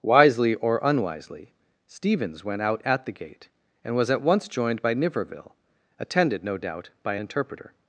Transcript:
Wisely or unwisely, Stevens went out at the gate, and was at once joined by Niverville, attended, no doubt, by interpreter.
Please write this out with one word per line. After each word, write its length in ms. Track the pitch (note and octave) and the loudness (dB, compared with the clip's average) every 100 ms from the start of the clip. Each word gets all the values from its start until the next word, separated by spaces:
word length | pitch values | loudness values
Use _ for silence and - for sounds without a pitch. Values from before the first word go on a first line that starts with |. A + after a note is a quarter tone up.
Wisely 520 | A2 B2+ D3+ A#2 A#2 | 6 8 8 6 0
or 240 | A2+ A#2 A2+ | 2 0 0
unwisely, 680 | C#3 D3 F#2 D#2 - D#2 - _ _ _ _ | 2 0 0 -6 -12 -18 -18 _ _ _ _
Stevens 560 | - G3 G#3 G2 D#2+ | -6 -2 0 -2 -6
went 180 | G2 G2+ | -8 -2
out 200 | G#2+ A2 | -2 -2
at 220 | C3+ B2+ | -2 -2
the 60 | - | -4
gate, 380 | G2 D#2+ - - _ _ _ | -12 -14 -16 -20 _ _ _
and 120 | A#2 | -4
was 140 | A#2+ A#2+ | 0 2
at 120 | C3 | 2
once 260 | C#3+ G3 G3+ | 4 2 0
joined 340 | - A#2 A#2 | -4 -2 0
by 140 | A#2 | -2
Niverville, 580 | A#2 E3+ B2+ F2+ D2+ - _ _ _ _ _ | 0 -2 -2 -6 -10 -18 _ _ _ _ _
attended, 460 | - F3+ E3 F#2+ | -2 2 2 0
no 120 | G2 G2 | -4 -4
doubt, 340 | F#2 E2 - _ | -6 -8 -12 _
by 120 | G#2+ G2+ | -6 -6
interpreter. 560 | G#2 C#3+ C3+ - - _ | -4 -4 -6 -10 -16 _